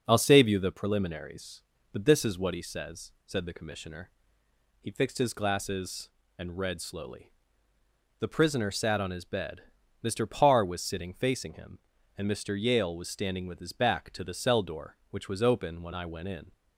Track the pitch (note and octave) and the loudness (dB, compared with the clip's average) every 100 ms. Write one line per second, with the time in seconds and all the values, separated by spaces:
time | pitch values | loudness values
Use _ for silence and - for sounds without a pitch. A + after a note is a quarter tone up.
0 | - A2+ - C#3+ A#2 G2 F#2 - G2+ G#2 | 4 4 10 10 10 4 0 -2 -2 0
1 | F2+ D#2 C#2+ - - - _ _ _ G#2+ | -2 -4 -10 -14 -16 -20 _ _ _ 0
2 | G2+ D3+ A#2 F2 F#2 F2 - E2+ D2+ E2+ | 4 4 4 0 -2 -2 -8 -8 -10 -12
3 | - _ _ G2 F2 - D#2+ - - D#2 | -16 _ _ -6 -6 -10 -12 -12 -12 -14
4 | F#2 _ _ _ _ _ _ _ - - | -16 _ _ _ _ _ _ _ -12 -2
5 | C3+ - A#2+ - G2+ G2 - F#2+ F#2 - | -2 2 -2 0 0 0 -2 -4 -6 -10
6 | - _ _ - F2+ F2 F#2+ E2+ - E2+ | -14 _ _ -10 -8 -4 -4 -4 -8 -10
7 | C2 - - _ _ _ _ _ _ _ | -10 -14 -18 _ _ _ _ _ _ _
8 | _ _ A2 - D#3 C#3 G2+ - A2+ G#2 | _ _ -6 2 2 2 -2 -2 0 0
9 | F#2+ F2+ - G2 D2+ D2+ - _ _ _ | -2 -6 -6 -6 -6 -10 -20 _ _ _
10 | A#2 - A2 - D3 B2+ F#2+ F2 - F#2+ | -6 -2 -4 6 8 8 4 -2 -4 -6
11 | F2 - B2+ C3 D#2+ - - F#2 _ _ | -8 -2 -2 -2 -6 -12 -18 -20 _ _
12 | _ - G2+ G#2 - G2+ A2+ A#2+ F2+ E2+ | _ -4 -2 -2 -2 0 2 2 2 -4
13 | F2 - G2 F#2 F2+ E2+ F2+ - A#2+ G2 | -10 -4 -2 -2 -6 -10 -12 2 2 2
14 | - - F#2 F2 C3 A#2+ F2 D#2 - _ | -4 -12 -10 -2 2 2 0 -8 -12 _
15 | _ G2 - G2 A#2+ A#2+ E2+ E2+ E2+ F2+ | _ -10 -6 2 2 2 -2 -8 -8 -8
16 | F2 E2 F#2 E2+ E2+ _ _ | -8 -8 -8 -8 -12 _ _